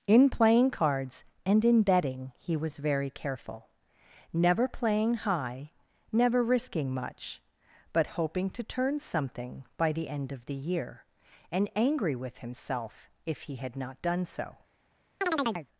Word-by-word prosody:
In 245 +7 +9
playing 235 +2 +6
cards 135 - -1 0.2
and 210 +3 +5
in 235 -1 +7
betting 135 -10 +2
he 170 - -2
was 155 -1 -3
very 140 -2 0
careful, 135 -1 -8 0.6
never 175 +8 +4
playing 225 -1 +1
high, 150 - -3 0.4
never 245 +2 +4
risking 230 - 0
much, 130 -1 -6 0.5
but - - +1
hoping 180 +4 -1
to 240 - -6
turn 260 +6 -1
something 135 - -5
by 165 -1 +3
the 160 +1 -4
end 140 -2 -5
of 130 -3 -9
the 140 - -5
year, 170 +5 -4 0.5
and 195 +3 +1
angry 220 - +2
with 125 0 -8
himself 120 -1 -7 0.2
if 160 -2 -4
he 140 -3 -8
had 130 0 -7
not 130 0 -8
done 175 +1 0
so. 170 - -7
165 Hz, 140 wpm, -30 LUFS, 135-220 Hz, 0.6 s, In